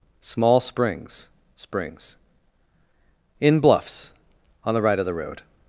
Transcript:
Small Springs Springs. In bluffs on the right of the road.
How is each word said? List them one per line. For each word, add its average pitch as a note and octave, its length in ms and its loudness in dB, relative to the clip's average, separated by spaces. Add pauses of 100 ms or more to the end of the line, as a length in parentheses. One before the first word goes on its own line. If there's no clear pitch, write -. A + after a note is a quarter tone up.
(180)
Small A#2 400 2
Springs - 680 -6 (260)
Springs. - 600 -10 (1200)
In D3+ 200 4
bluffs - 540 2 (500)
on A2+ 100 -2
the A2+ 80 0
right G#2 180 2
of F#2 60 -2
the F2+ 80 -4
road. D2+ 280 -10 (260)